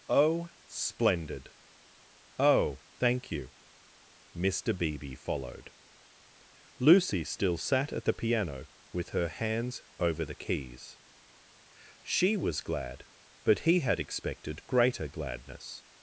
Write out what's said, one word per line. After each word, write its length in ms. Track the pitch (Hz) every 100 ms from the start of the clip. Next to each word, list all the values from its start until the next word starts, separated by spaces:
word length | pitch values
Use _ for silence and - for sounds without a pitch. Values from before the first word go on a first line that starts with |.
| -
"Oh, 400 | 127 151 170 170 -
splendid! 840 | - - - - 113 87 78 69 - - - - - - - - - -
Oh, 400 | 143 127 80 67 - -
thank 320 | 123 123 -
you!" 200 | 73 64 - - - - - - - -
Mister 400 | 85 92 - -
Beebe 420 | 95 82 73 71
followed. 580 | 62 - 76 64 - - - - - - - - - - - - -
Lucy 460 | 131 190 - 92
still 320 | 76 - 95 85
sat 340 | - 131 147
at 140 | -
the 80 | -
piano 540 | - 113 113 87 67 71 - -
with 160 | 90 -
her 180 | 92 85
hands 560 | - 110 113 123 - - -
over 260 | 87 80
the 140 | 76 78
keys. 600 | - 85 64 60 - - - - - - - - - - - -
She 360 | - - 190 214
was 240 | 98 80
glad, 460 | - 78 64 62 - - - -
but 180 | - 104
he 200 | 160 180
had 180 | 127 80
expected 680 | 73 - 78 69 - 76 -
greater 420 | 123 123 - 76
gladness. 760 | 80 71 60 64 65 - - - -